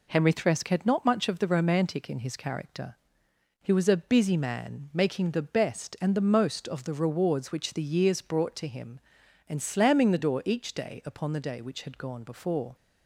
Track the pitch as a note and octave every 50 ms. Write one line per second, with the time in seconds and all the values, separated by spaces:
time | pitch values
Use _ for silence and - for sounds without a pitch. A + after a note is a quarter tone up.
0 | _ _ - D#3+ D#3+ D#3+ D#3+ - - F3 D#3+ - - - F#3 E3 - A3 C4+ E4
1 | - B3 B3 A3 - - F#3 E3+ G#3 E3+ F3+ E3+ E3+ E3+ E3+ F#3 F#3+ E3+ - -
2 | - - C#3+ C3 A2 C3 - - - C#3+ C3 - - _ _ - C3 C3 - _
3 | _ _ _ _ _ _ _ _ _ _ _ _ _ - F#3+ F#3 F3 G#3 G3 E3+
4 | - _ B3 B3 G#3 G3 F#3 D#3+ C#3+ B2 A#2+ A#2+ A#2 A#2 A#2+ B2+ C#3+ D3 - E3
5 | G3 F#3+ - - F#3 E3+ D3+ E3 D3 - - A3+ G#3+ D#3 - - - - - -
6 | F#3+ F#3 G3 G#3 G3+ G3+ G#3 A3 G#3+ D#3 - - - - D#3+ C#3 B2+ E3 D3+ C#3+
7 | D#3+ D#3+ D3+ E3 F#3+ F3+ D3+ C#3 C3 - - D#3 - - - E3 D#3 C#3+ D#3 F3
8 | F#3 F#3+ F3+ - - _ D#3+ D#3+ E3 - _ - - D3 A#2 B2+ A#2+ A#2 A#2+ C#3
9 | _ _ _ _ _ _ _ _ _ _ D#3+ C#3+ - - - G3 G#3+ B3+ D4 C#4+
10 | B3+ G#3+ F#3 D#3+ D#3 D3+ B2+ C3+ - F3+ A3+ A#3+ - - - - C3 - - -
11 | _ - _ - D#3+ D3 D#3 D3+ C3+ D3 B2 A#2+ A#2 B2+ C3 - - C#3+ C3 _
12 | - C3 B2+ A#2+ A2+ B2 A#2 - - F3+ E3+ D3+ A#2+ B2 C3 _ _ _ _ _
13 | _